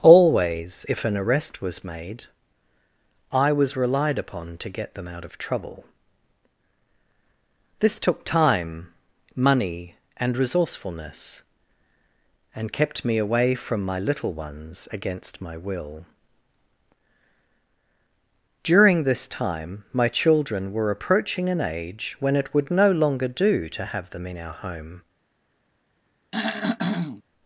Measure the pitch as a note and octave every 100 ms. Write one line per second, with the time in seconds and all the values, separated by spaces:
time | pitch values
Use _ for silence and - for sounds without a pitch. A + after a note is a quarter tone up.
0 | E3 F3+ F3 A2+ F2 E2 F2 - - -
1 | A2+ G2+ G2+ C#3+ - - F#2 - F2+ E2
2 | E2+ A#2+ - _ _ _ _ _ _ _
3 | _ _ _ C3 C#3+ D3 C#3 C3+ B2 C3+
4 | D3+ A2 - F#2+ E2 E2 G#2+ F#2+ G#2+ -
5 | F2 F2 - - - A#2+ F2 - - _
6 | _ _ _ _ _ _ _ _ _ _
7 | _ _ _ _ _ _ _ _ A3 -
8 | - - - E3 D#3 G2 E2 D#2+ F2+ _
9 | _ _ _ - C3 C3+ F#2+ E2+ F2 _
10 | _ - B2 B2 B2+ F3+ E3 - F#2+ E2
11 | D2+ - - - _ _ _ _ _ _
12 | _ _ _ _ _ A2+ A2 - B2 -
13 | B2 A2+ G#2 A#2 B2 B2+ - A2 F#2+ F#2
14 | G#2 C#3+ G#2+ D#2 D2+ D2 D#2 E2 - G2+
15 | G2 F#2 - - F2 E2 F#2+ F#2 D2+ D#2
16 | E2+ _ _ _ _ _ _ _ _ _
17 | _ _ _ _ _ _ _ _ _ _
18 | _ _ _ _ _ _ - F3+ G#3 F3
19 | C3+ B2 - - A2 D#2+ D#2+ G2+ - B2+
20 | A#2+ - D#3+ D#3 C#3+ G2+ G2 G#2+ G#2+ G2+
21 | - G3 G#3 - F3+ F3 G2 E2 E2+ G#2+
22 | - - C3+ C#3 - D3 C#3 F3+ G3+ F3
23 | D3+ C3+ B2+ B2 G3+ C#3 E2 - F#2+ G#2
24 | F2 F2+ F2+ F2 E2 D#2+ F#2+ E2 D#2 F2+
25 | _ _ _ _ _ _ _ _ _ _
26 | _ _ _ G#3+ A3 - - - F3 F3+
27 | D#3 G#2 _ _